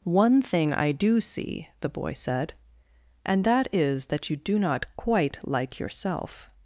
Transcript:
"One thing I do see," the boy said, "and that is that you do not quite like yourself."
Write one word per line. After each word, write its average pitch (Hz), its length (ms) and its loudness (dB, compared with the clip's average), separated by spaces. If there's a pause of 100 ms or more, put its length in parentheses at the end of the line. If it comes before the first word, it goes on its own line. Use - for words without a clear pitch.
"One 220 380 6
thing 160 320 0
I 147 180 0
do 214 300 2
see," - 480 -6 (100)
the 143 100 -4
boy 147 240 -6
said, 127 400 -4 (720)
"and 190 180 2
that 247 300 2
is 139 340 0
that - 220 -4
you 156 60 0
do 202 240 -2
not 151 260 0 (100)
quite 196 480 0
like 131 360 -4
yourself." - 720 -6 (140)